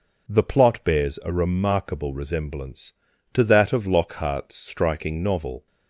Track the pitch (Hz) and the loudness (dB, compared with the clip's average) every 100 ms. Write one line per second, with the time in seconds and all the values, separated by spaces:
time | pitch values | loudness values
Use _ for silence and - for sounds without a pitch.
0 | _ _ - 104 - 139 123 - - 78 | _ _ 0 0 2 4 4 4 0 2
1 | 71 - 82 87 87 90 101 101 - 73 | 0 -4 -4 -2 0 0 0 0 -2 -8
2 | 73 69 71 82 76 73 67 - - _ | -6 -6 -6 -6 -6 -10 -12 -12 -16 _
3 | _ _ _ - 110 104 101 127 98 90 | _ _ _ 0 6 6 6 0 2 2
4 | 82 - 73 69 - - - - 85 76 | 2 -4 -4 -4 -8 -12 -12 -2 -2 0
5 | 80 80 98 92 71 67 _ _ | -6 -4 -2 -4 -6 -12 _ _